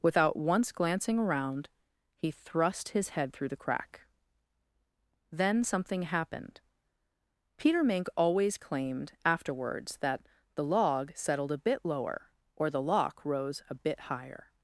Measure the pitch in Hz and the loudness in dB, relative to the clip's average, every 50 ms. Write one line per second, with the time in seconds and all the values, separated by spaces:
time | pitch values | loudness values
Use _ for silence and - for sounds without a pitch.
0 | - 165 - 175 156 151 - - 151 160 175 220 240 - - - 175 165 175 196 | 4 4 6 6 4 4 2 0 2 2 4 4 2 0 0 -2 0 0 0 0
1 | - - 226 226 226 196 156 139 135 135 135 139 143 - _ _ _ _ _ _ | 0 0 0 0 2 2 0 0 0 -2 -4 -6 -8 -10 _ _ _ _ _ _
2 | _ _ _ _ - 160 - - - - - 165 165 175 196 - - - - 208 | _ _ _ _ -4 -4 -4 -6 -16 -4 0 2 2 2 2 -2 -10 -4 -4 -4
3 | 196 - - 160 143 131 - - 143 131 139 - - - 127 - - _ - - | -4 -2 -2 -4 -4 -4 -4 -6 -6 -6 -6 -6 -2 -2 -2 -2 -4 _ -18 -20
4 | - _ _ _ _ _ _ _ _ _ _ _ _ _ _ _ _ _ _ _ | -20 _ _ _ _ _ _ _ _ _ _ _ _ _ _ _ _ _ _ _
5 | _ _ _ _ _ _ 160 156 185 196 214 233 240 - - 185 185 - 196 185 | _ _ _ _ _ _ -2 2 2 4 4 2 2 2 0 -2 -2 -2 -4 -4
6 | 180 160 180 165 160 _ - - - - _ - _ _ _ _ _ _ _ _ | -2 0 0 -2 -2 _ -8 -12 -12 -14 _ -20 _ _ _ _ _ _ _ _
7 | _ _ _ _ _ _ _ _ _ _ _ - - 302 330 349 320 240 196 180 | _ _ _ _ _ _ _ _ _ _ _ 2 2 4 4 6 4 2 2 0
8 | 180 - _ - 170 170 175 196 202 208 202 - - - 156 135 135 131 131 131 | -2 -2 _ 2 4 4 4 4 2 0 0 -4 -8 -6 -4 -2 -2 -2 -4 -6
9 | 143 147 - _ _ 165 165 165 - - 135 127 127 123 - - - - - - | -8 -10 -12 _ _ 2 2 2 0 -6 -4 -4 -4 -4 -4 -6 -8 -10 -8 -4
10 | - 139 131 - _ _ _ _ _ _ _ - 147 143 175 220 214 156 139 131 | -2 -2 -2 -4 _ _ _ _ _ _ _ -4 -2 0 2 2 4 4 2 0
11 | 139 143 - - - - 147 143 143 143 147 139 _ 226 269 - - 170 147 139 | -2 -6 -10 -6 -2 -2 -2 -2 0 -2 -4 -2 _ 0 0 0 -2 -4 -4 -2
12 | 117 87 - - - _ _ _ _ _ _ - 156 156 143 135 139 156 196 208 | -4 -4 -6 -8 -10 _ _ _ _ _ _ -2 -2 0 0 0 0 2 2 2
13 | 143 - - - - 147 143 135 135 139 143 - - - 139 131 _ 151 - - | 2 0 -4 -6 -4 -2 -2 -2 -2 -4 -6 -10 -10 -12 -14 -4 _ -4 -4 -4
14 | - - 135 123 131 131 - - - _ _ _ | -6 -6 -6 -6 -6 -14 -16 -18 -20 _ _ _